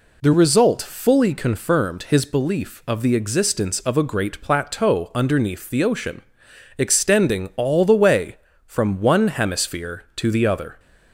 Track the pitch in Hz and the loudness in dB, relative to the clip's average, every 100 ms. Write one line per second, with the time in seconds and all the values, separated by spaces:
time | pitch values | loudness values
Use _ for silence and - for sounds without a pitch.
0 | _ _ 143 160 165 165 233 - - - | _ _ 2 4 4 6 4 2 -8 -2
1 | 233 269 226 147 127 113 - 170 95 87 | 2 4 2 0 -4 -4 0 0 0 -6
2 | - 147 123 143 139 190 101 - - 113 | 0 0 0 -4 -2 -4 -6 -12 -8 -2
3 | 123 120 104 135 202 - 95 - 127 127 | 0 0 -2 -2 -2 -2 -4 -4 -2 -2
4 | 151 104 101 - - 143 - - 220 98 | -2 -2 -4 -6 -2 -2 -2 -2 0 0
5 | 85 120 131 147 104 90 - 123 202 240 | -2 -4 0 0 -2 -6 -6 -2 -2 -2
6 | - - _ _ - - - - - - | -8 -12 _ _ -20 -20 -18 -6 -2 0
7 | - 208 170 98 95 - 123 156 190 220 | 2 2 2 -2 -4 -4 0 2 4 6
8 | 202 117 82 - _ _ _ - 107 95 | 6 4 -2 -14 _ _ _ -2 -2 2
9 | 110 185 220 143 104 87 - 87 85 85 | 2 2 0 -2 -4 -4 -6 -8 -10 -12
10 | _ - 117 110 113 92 80 - _ _ | _ -4 -2 2 0 -2 -6 -16 _ _
11 | _ | _